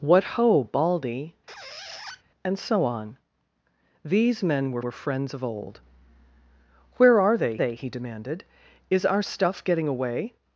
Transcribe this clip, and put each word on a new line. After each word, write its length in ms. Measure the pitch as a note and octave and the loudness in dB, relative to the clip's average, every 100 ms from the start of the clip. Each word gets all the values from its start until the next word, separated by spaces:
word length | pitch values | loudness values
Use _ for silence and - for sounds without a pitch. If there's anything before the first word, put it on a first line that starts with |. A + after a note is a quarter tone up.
What 220 | C#3+ F3+ - | 6 4 4
ho, 280 | - A#3 E3+ | 0 4 4
Baldy!" 720 | A2 C3 E3 F3+ C3 A#2+ D#3 _ - G5+ C5+ D5+ F#5+ - A5 - _ _ | 2 0 0 0 -4 -6 -10 _ -20 -18 -16 -16 -16 -16 -16 -18 _ _
and 140 | - F#3+ | -6 -6
so 280 | - G#3 | 0 2
on. 320 | C3 A#2 G#2+ C3 _ _ _ _ _ _ _ _ | 2 -2 -8 -14 _ _ _ _ _ _ _ _
These 360 | D3+ G3+ A#3 A#3 | 0 2 2 2
men 300 | F3+ C#3+ C3+ | 0 0 0
were 120 | B2 | -2
were 120 | A#2+ | -6
friends 420 | - - C3+ C#3 | -6 -4 -4 -4
of 100 | C3+ | -4
old. 380 | B2 G#2+ G#2 G#2 _ _ _ _ _ _ _ _ _ _ _ - | -6 -6 -10 -16 _ _ _ _ _ _ _ _ _ _ _ 4
"Where 220 | B3 A3+ | 6 8
are 160 | F#3+ A3+ | 4 2
they 200 | C3 A2 | 0 0
they?" 180 | B2+ | -2
he 160 | A#2 C3 | -2 -8
demanded. 560 | B2 A#2+ A2 A#2 F3 - _ - _ _ | -8 -8 -10 -8 -10 -12 _ -20 _ _
"Is 160 | F#3 - | 0 2
our 160 | G3+ | 0
stuff 400 | G3 - F3+ - | -2 0 -2 0
getting 280 | - E3 D3+ | -2 0 0
away? 440 | B2+ B2 A#2+ A3+ _ _ | -2 -2 -4 -6 _ _